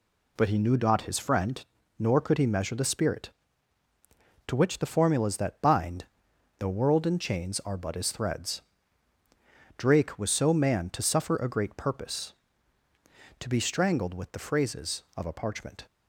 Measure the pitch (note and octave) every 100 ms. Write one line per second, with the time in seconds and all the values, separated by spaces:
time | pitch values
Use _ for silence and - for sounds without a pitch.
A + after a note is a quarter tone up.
0 | _ _ _ - G#2 G#2 G#2+ B2+ A2+ G#2+
1 | - - - B2+ G2 B2+ - _ _ _
2 | A2 C#3 - D#3 B2+ G2+ G2 A#2 C3 -
3 | D#3 - - _ _ _ _ _ _ _
4 | _ _ _ _ - B2+ F#3 - - -
5 | E3 C#3+ G#2+ - G2 _ C#3+ D3 G2+ F2
6 | - _ _ _ _ _ G2 G2 C3+ D#3
7 | E3 F3 - F#2 F2+ G2 G2+ F#2+ E2 F2+
8 | F2 - G#2 D#2+ - - _ _ _ _
9 | _ _ _ _ _ _ _ - B2 D3+
10 | C3+ - G2+ - C#3+ E3 C#3 A2 F2 -
11 | - D#3+ - E3 B2 A2 G#2 - C#3 -
12 | - - - _ _ _ _ _ _ _
13 | _ - - - B2 A#2+ - - F#3+ D3+
14 | F2+ F2+ F2 - - D3+ C3+ - - -
15 | _ - E2 - A2+ - - - - _